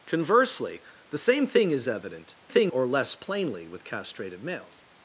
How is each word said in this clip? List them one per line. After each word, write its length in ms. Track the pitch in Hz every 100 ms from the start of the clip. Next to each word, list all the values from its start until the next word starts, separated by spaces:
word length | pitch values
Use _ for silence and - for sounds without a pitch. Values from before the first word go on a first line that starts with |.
| -
Conversely, 720 | 165 156 226 262 - 98 87 - - -
the 60 | 147
same 300 | - 277 269
thing 260 | 233 196
is 160 | 139 120
evident, 480 | 104 95 82 82 - -
thing 260 | 240 202
or 200 | 127 127
less 280 | 139 123 -
plainly, 520 | - 202 175 95 82
with 160 | 90
castrated 580 | - 110 95 - 95 90
males. 440 | 139 165 - - - -